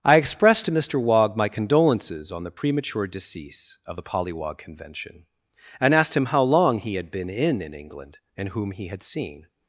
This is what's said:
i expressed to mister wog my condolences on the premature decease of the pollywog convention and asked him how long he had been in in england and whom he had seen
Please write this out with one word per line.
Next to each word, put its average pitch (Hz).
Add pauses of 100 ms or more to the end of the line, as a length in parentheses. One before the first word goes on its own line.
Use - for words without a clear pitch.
i 147
expressed 208
to -
mister 160
wog 113
my 107
condolences 107
on 87
the 87
premature 143
decease 90
of 87
the 87
pollywog 82
convention 76 (540)
and 135
asked 156
him 135
how 135
long 135
he 101
had 82
been 92
in 120
in 76
england 73 (180)
and 98
whom 101
he 95
had 92
seen 80 (220)